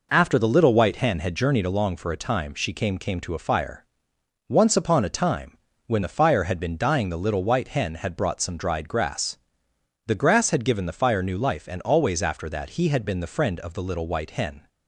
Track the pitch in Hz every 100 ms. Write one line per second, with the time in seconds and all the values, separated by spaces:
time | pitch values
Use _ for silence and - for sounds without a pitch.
0 | _ 151 175 131 110 135 156 113 110 -
1 | 127 87 87 85 131 131 90 98 104 85
2 | 87 78 - 107 73 73 - - 107 92
3 | - 90 - 82 - 95 69 - _ _
4 | _ _ _ _ _ 135 220 196 170 160
5 | 90 - 180 87 65 _ _ _ - 110
6 | 87 - 160 123 87 90 85 82 123 151
7 | 98 85 101 101 95 127 - 147 92 80
8 | 95 82 92 - - 82 92 80 76 117
9 | 80 - - - _ _ _ _ _ _
10 | - 101 143 226 226 151 117 107 87 -
11 | 127 104 92 92 127 80 - 90 - 156
12 | 127 85 87 76 80 76 71 - 170 139
13 | 107 92 85 - 131 85 87 82 92 85
14 | 82 82 80 - 87 69 _ _